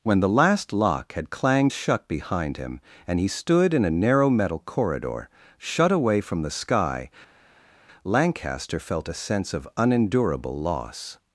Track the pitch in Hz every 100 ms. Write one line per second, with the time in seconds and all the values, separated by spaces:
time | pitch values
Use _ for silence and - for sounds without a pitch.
0 | 113 98 95 117 175 202 - 101 107 69
1 | - - 76 - 135 135 139 - - 117
2 | - 78 - 92 76 69 65 64 _ -
3 | - 87 98 - - 170 180 151 92 82
4 | 110 135 139 120 95 82 - - 104 67
5 | 62 58 57 _ - _ - - 175 190
6 | 117 104 - 87 76 - - 117 80 64
7 | 65 - - _ _ _ _ _ - -
8 | 92 113 175 - 76 65 - 80 - 82
9 | 80 82 - 104 92 78 69 - 120 123
10 | 107 127 110 69 62 69 80 76 58 -
11 | - - _